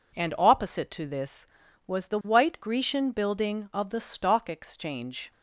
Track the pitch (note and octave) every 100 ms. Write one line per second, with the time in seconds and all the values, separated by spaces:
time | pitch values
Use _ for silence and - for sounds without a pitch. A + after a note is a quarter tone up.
0 | _ - E3+ D3 F#3+ C4+ G3+ - D3 -
1 | D3 C#3 C3+ - - _ _ _ - F#3
2 | - G#3+ G3+ A3+ D#4 - G#3+ A#3+ B3+ C#4
3 | C4+ G#3+ G3+ G3+ G#3 G#3+ G#3 G3 G3+ A3+
4 | - - F#3 A3+ - D#3+ - - D#3+ C3
5 | B2 B2+ - _